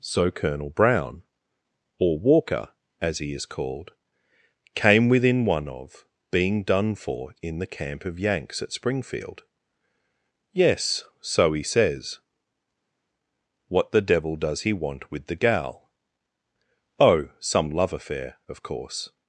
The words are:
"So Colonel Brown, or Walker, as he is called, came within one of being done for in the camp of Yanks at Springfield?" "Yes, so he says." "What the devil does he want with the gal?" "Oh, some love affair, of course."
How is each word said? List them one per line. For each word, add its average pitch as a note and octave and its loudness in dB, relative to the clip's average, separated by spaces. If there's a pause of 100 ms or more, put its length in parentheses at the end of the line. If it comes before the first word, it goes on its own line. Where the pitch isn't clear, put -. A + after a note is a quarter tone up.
"So F2+ 0
Colonel D2 -4
Brown, F2 0 (760)
or E2+ 2
Walker, G2 2 (300)
as E2 -2
he D2 -6
is C2+ -8
called, C2+ -8 (840)
came A2 6
within B2 4
one D#2 0
of C2 -14 (260)
being F#2+ 2
done G#2 2
for C2 -8
in E2 -6
the F#2 -4
camp D2 -8
of E2+ -8
Yanks F#2 -2
at - -8
Springfield?" B2 -6 (1080)
"Yes, - 0 (180)
so E2 2
he D2+ -4
says." D#2 -2 (1500)
"What - 0
the A2 6
devil E2 0
does D#2 -4
he A2 0
want D2 -6
with C#2+ -10
the F2 -6
gal?" E2+ -2 (1120)
"Oh, E2+ 6
some D#2 -2
love F2+ 0
affair, C2+ -10 (120)
of - -14
course." - -10 (180)